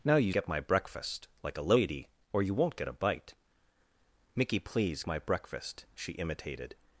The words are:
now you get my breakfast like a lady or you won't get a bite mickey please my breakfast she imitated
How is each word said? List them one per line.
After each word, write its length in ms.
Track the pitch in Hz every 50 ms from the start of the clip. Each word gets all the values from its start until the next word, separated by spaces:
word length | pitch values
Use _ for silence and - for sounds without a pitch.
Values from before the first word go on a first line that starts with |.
| _
now 120 | 147 151
you 180 | 151 123 98
get 180 | 90 90 - -
my 100 | 78 76
breakfast 720 | 71 - 92 95 - - - - - - - - - _ _ _
like 140 | - 73 -
a 60 | 76
lady 460 | 73 82 110 127 104 73 78 69 - _ _ _ _ _
or 100 | - 104
you 120 | 98 95 98
won't 220 | 113 165 170 -
get 120 | - - -
a 40 |
bite 420 | 65 - 95 101 82 - _ - - _ _ _ _ _ _ _ _ _ _ _ _ _ _ _ _ _ _ _ _
mickey 240 | 123 127 - 113 95
please 440 | - - - 117 107 90 76 - -
my 120 | - 80 78
breakfast 680 | - - 92 - - - - 65 - - - - - _ _
she 180 | - - -
imitated 600 | - - 87 82 78 - - 76 67 62 64 - - _ _ _ _ _